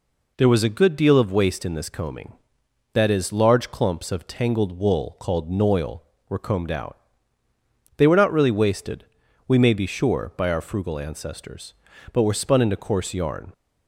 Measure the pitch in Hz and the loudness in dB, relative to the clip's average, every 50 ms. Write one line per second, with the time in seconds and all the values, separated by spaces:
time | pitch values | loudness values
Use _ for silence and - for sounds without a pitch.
0 | _ _ _ _ _ _ _ - 131 127 120 110 107 113 104 - 190 190 151 143 | _ _ _ _ _ _ _ 4 4 4 6 4 2 -2 2 2 2 2 2 2
1 | 156 147 143 135 120 95 95 104 101 92 - - - 92 82 78 73 - - - | 4 6 6 6 4 2 2 2 2 2 0 -4 -6 -6 -6 -6 -8 -8 -8 -8
2 | 87 73 65 58 50 - - _ _ _ _ _ _ _ _ _ _ _ _ 113 | -8 -8 -8 -12 -16 -18 -20 _ _ _ _ _ _ _ _ _ _ _ _ 0
3 | 110 107 104 95 92 - 104 104 110 113 120 123 - - - - 123 95 87 80 | 0 2 0 -2 -2 -4 -2 2 4 4 4 4 0 -6 -4 -2 -2 -2 -2 -4
4 | - - 98 87 - - - - 123 117 117 110 107 90 90 87 98 104 92 76 | -8 -8 -8 -10 -10 -14 -6 -4 -2 -2 0 0 -2 -4 -4 -2 0 0 0 0
5 | 62 60 - _ - - 90 82 78 80 90 98 104 104 101 90 76 57 55 - | -2 -8 -12 _ -6 -4 -2 -2 -2 -4 -2 0 2 2 2 0 0 -4 -8 -14
6 | _ _ _ _ _ _ 98 95 - - 107 90 85 80 82 71 57 50 - _ | _ _ _ _ _ _ -10 -10 -4 -4 -4 -4 -2 -6 -6 -8 -8 -12 -16 _
7 | _ _ _ _ _ _ _ _ _ _ _ _ _ _ _ _ _ _ _ - | _ _ _ _ _ _ _ _ _ _ _ _ _ _ _ _ _ _ _ 4
8 | 143 151 170 196 208 - 165 156 143 127 107 101 110 101 95 - - - 110 - | 4 6 6 4 4 2 2 2 2 2 2 2 0 0 0 -4 -8 -12 -12 -12
9 | - _ _ _ _ _ _ _ _ - 131 123 123 120 113 101 98 90 - - | -14 _ _ _ _ _ _ _ _ 2 4 4 6 4 4 2 -2 -6 -4 -4
10 | 147 123 92 65 53 - _ - 92 90 85 80 - - - 104 90 85 78 71 | -2 -2 -2 -2 -4 -10 _ -4 -2 -2 -2 -2 -4 -6 -6 -6 -6 -6 -6 -6
11 | 71 78 76 - - 76 - - - - 65 - - - _ _ _ _ - - | -8 -10 -10 -12 -12 -12 -14 -12 -16 -18 -18 -18 -20 -20 _ _ _ _ -20 -20
12 | - - - 123 110 104 104 - - - 139 127 120 104 98 - - - 110 92 | -20 -4 -2 0 0 0 -2 -4 0 0 2 2 2 0 -2 -4 -4 -4 -4 -4
13 | 87 - - 92 85 76 57 50 - 95 - _ _ _ _ _ _ | -4 -6 -6 -6 -6 -6 -6 -10 -14 -18 -20 _ _ _ _ _ _